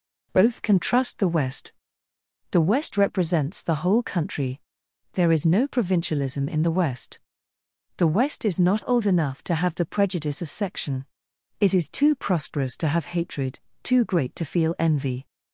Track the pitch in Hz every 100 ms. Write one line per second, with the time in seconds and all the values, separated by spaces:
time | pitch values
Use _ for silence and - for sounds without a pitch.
0 | _ _ _ 190 220 - - 190 - 247
1 | 262 - 185 165 131 - - _ _ _
2 | _ _ _ _ _ 180 160 247 - -
3 | 196 - 165 170 139 - - 147 175 220
4 | 233 175 170 - 131 131 _ _ _ _
5 | _ - 175 160 160 185 277 - 180 180
6 | - 147 135 143 139 151 165 165 156 127
7 | - - _ _ _ _ _ _ _ -
8 | 165 165 285 - 214 180 175 214 - 247
9 | 208 180 147 139 - 156 180 - 165 -
10 | 202 170 151 143 160 - 190 - - 131
11 | 135 _ _ _ _ _ 196 190 165 -
12 | 294 302 - 170 - 147 131 - 151 160
13 | - 175 175 - 131 - _ _ - 254
14 | 226 175 131 - 156 170 160 - 165 147
15 | 135 127 - _ _